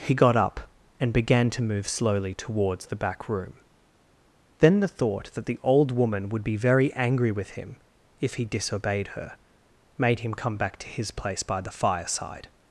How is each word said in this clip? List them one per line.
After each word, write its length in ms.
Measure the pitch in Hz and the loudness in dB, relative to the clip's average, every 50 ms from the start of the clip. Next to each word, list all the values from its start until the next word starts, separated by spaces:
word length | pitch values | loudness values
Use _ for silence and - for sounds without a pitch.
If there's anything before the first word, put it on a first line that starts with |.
| - | 0
He 120 | - 131 | 0 4
got 200 | 131 143 123 117 | 6 6 6 6
up 360 | 113 98 104 - - - - _ _ _ _ _ _ | 4 2 0 -2 -8 -14 -14 _ _ _ _ _ _
and 140 | 135 117 113 | -2 0 2
began 380 | 123 117 - 131 120 120 120 | 0 4 4 4 4 4 2
to 100 | - - | 0 -2
move 260 | 120 110 104 101 98 | -2 -2 -2 -2 -4
slowly 460 | - - - 120 110 101 101 98 95 95 | -4 -4 -2 0 0 0 0 -2 -4 -8
towards 540 | - - - 110 107 101 95 92 90 - | -8 -8 -6 -2 0 0 0 0 -4 -6
the 80 | - - | -10 -6
back 340 | 104 107 95 92 - - - | -4 -4 -6 -6 -6 -6 -6
room. 240 | 110 95 92 - - - _ _ _ _ _ _ _ _ _ _ _ _ _ _ _ _ _ _ _ | -6 -6 -6 -8 -16 -20 _ _ _ _ _ _ _ _ _ _ _ _ _ _ _ _ _ _ _
Then 220 | _ 156 160 190 202 | _ 6 6 8 6
the 80 | 202 | 2
thought 440 | 180 - - 131 113 98 98 - - - | 0 0 0 0 0 0 -2 -6 -8 -10
that 100 | 120 110 | -8 -6
the 140 | - 120 - | -6 -6 -2
old 300 | - 131 131 143 151 131 | 2 4 6 6 6 4
woman 380 | 123 120 123 113 104 98 98 98 | 4 2 2 2 2 -2 -2 -4
would 140 | 110 110 104 | -4 -4 -2
be 140 | 117 110 | -2 -2
very 340 | 104 117 123 127 131 131 147 - | 0 2 4 4 4 4 2 0
angry 380 | - 123 120 135 123 123 113 | -2 0 0 2 2 2 0
with 200 | 101 101 95 - | 0 -2 -6 -8
him 260 | - - - - - - _ _ _ _ _ _ _ _ | -10 -14 -14 -14 -16 -18 _ _ _ _ _ _ _ _
if 160 | - 127 - | -4 -4 -2
he 100 | - 120 | -4 -4
disobeyed 640 | 107 - 107 - - 113 101 - 104 101 101 98 - | -4 -4 -4 -4 -4 -4 -4 -2 -2 -2 -2 -4 -6
her 280 | - - - - - _ _ _ _ _ _ _ _ _ _ _ _ | -8 -10 -10 -12 -14 _ _ _ _ _ _ _ _ _ _ _ _
made 240 | - 131 120 120 113 | 0 2 2 2 0
him 120 | 117 117 107 | -2 -6 -6
come 240 | - - 123 107 | -4 -4 -4 -2
back 200 | 104 104 95 - - | -2 -4 -4 -4 -10
to 80 | - | -16
his 240 | - - - 110 - | -10 -8 -6 -6 -6
place 320 | - - - 101 95 - - | -8 -6 -6 -6 -6 -6 -4
by 180 | - 101 95 | -4 -4 -4
the 100 | 92 98 | -4 -8
fireside. 760 | - - - 104 92 87 82 - - - - - - - - - _ _ _ _ | -6 0 0 0 0 0 -4 -6 -6 -6 -6 -10 -12 -14 -16 -20 _ _ _ _